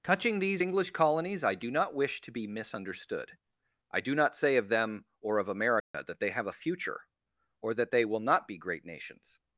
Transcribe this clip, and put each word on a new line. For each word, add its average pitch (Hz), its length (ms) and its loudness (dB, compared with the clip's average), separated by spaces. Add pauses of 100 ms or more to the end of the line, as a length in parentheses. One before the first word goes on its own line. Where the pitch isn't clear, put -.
Touching 202 360 2
these 190 240 0
English 185 300 0
colonies, 160 520 2
I 101 120 2
do 117 160 -6
not 156 220 0
wish 139 280 -2
to - 100 -16
be 113 160 -6
misunderstood. 98 920 -8 (540)
I 92 80 0
do 127 160 -2
not 147 180 4
say 143 220 4
of 107 140 4
them 110 380 2 (140)
or 107 180 2
of 95 100 0
America 104 580 0
that 85 140 -8
they 101 100 0
have 107 160 -4
a 95 60 -6
future, - 560 -6 (520)
or 110 140 -2
that 117 160 0
they 120 140 6
will 107 160 0
not 135 260 2
be 98 100 -10
great 85 280 -6
nations. - 560 -16 (160)